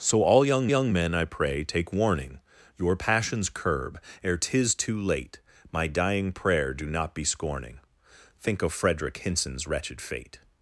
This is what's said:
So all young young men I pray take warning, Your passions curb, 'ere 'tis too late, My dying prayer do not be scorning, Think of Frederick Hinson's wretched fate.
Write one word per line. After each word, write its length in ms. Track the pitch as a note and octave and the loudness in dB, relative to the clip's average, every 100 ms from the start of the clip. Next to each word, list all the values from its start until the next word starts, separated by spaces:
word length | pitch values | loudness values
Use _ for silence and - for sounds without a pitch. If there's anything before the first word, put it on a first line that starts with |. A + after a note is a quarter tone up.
So 200 | - A2 | 4 4
all 200 | E2+ A#2+ | 8 8
young 280 | C#3 C3+ B2 | 6 2 4
young 280 | C3+ C3 | 2 4
men 220 | F2+ E2+ | 2 2
I 100 | E2+ | 0
pray 400 | E2 - D2 C#2+ | -2 -2 -2 -2
take 280 | D2 E2+ F2 | -2 -2 -2
warning, 460 | F#2+ A2 D#2+ C2+ C2+ _ - - - | 0 2 2 -2 -14 _ -20 -20 -4
Your 180 | F2 | 0
passions 540 | F#2 - A2 A2 A#2 F#2+ | 0 2 0 0 -2 -4
curb, 520 | - F#2+ C#2+ B1+ - - - | -2 -2 -2 -4 -12 -18 -8
'ere 140 | F#2 F2 | -2 -2
'tis 360 | - C3 A#2+ | 0 2 2
too 300 | - - G#2+ | 0 -2 -2
late, 380 | G2 C#2+ B1+ - _ - - | 0 -2 -4 -20 _ -20 -8
My 160 | E2 D#2+ | -4 -2
dying 420 | D#2 F#2 G2+ F#2+ | 0 0 0 -2
prayer 420 | F2+ G2 E2 C2+ | -2 2 2 0
do 120 | C2+ D2+ | -4 -4
not 260 | D#2+ D#2+ | -2 -4
be 120 | - | -4
scorning, 560 | D2+ - D#2+ C#2+ A#1+ B1 _ _ _ - - _ | -4 -4 -4 -6 -10 -18 _ _ _ -20 -20 _
Think 240 | - G2+ | -4 0
of 100 | E2+ | -2
Frederick 440 | - F#2+ D#2+ C#2 - | 2 2 2 -4 -4
Hinson's 500 | G2 F2 - C2 D2+ | -4 -2 -4 -8 -4
wretched 340 | D2 - - | -4 -4 -12
fate. 380 | - B1 - - _ _ | -10 -10 -12 -20 _ _